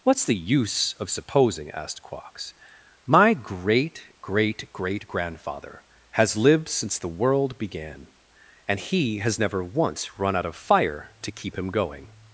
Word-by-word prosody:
"What's 265 0 +4
the 120 - +1
use 110 -8 +1
of - - -7
supposing?" 110 - +1
asked - - -8
Quox. - - -12 0.5
"My 200 - +8
great 110 - -2
great 105 +2 -1
great 100 +3 -5
grandfather 85 -5 -7 0.3
has 110 -1 +4
lived 150 +8 +5
since 110 -3 -1
the 85 -2 -8
world 130 +4 +1
began, 80 -8 -10 0.6
and 100 -1 0
he 125 - -1
has 110 0 -1
never 100 -3 -1
once 90 0 -3
run 100 -1 0
out 90 0 -1
of 85 - -7
fire 75 0 +1
to - - -7
keep - - -10
him 95 0 -4
going. 75 0 -4
105 Hz, 150 wpm, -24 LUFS, 90-130 Hz, 0.6 s, My